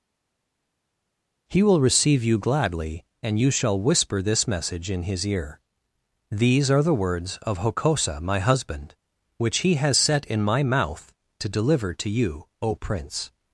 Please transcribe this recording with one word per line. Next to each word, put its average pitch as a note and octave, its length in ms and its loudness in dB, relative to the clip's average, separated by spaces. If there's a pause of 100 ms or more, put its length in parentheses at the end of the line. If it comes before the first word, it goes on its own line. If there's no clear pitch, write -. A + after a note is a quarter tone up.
(1500)
He F#3 140 2
will G3 180 6
receive C3 420 4
you A2+ 160 2
gladly, F2 680 -2 (180)
and G#2+ 160 0
you C3 120 4
shall G#2 280 0
whisper G#2+ 420 0
this F#2 260 0
message F2 440 -6
in F2+ 120 -4
his F#2 220 -4
ear: E2+ 360 -4 (720)
"'These B2 380 2
are C#3 140 4
the E3+ 100 2
words F2+ 500 -2
of G2+ 160 -2
Hokosa, A2 640 -2
my F#2+ 180 -2
husband, F#2 560 -2 (420)
which - 220 -2
he F3+ 160 2
has C3+ 220 2
set D3 300 2
in A2 160 0
my G#2+ 220 2
mouth A#2+ 500 -2 (260)
to A2 100 -4
deliver A2 440 0
to - 160 -6
you, G2+ 380 -2 (140)
O G#2+ 140 -2
Prince. - 560 -8 (240)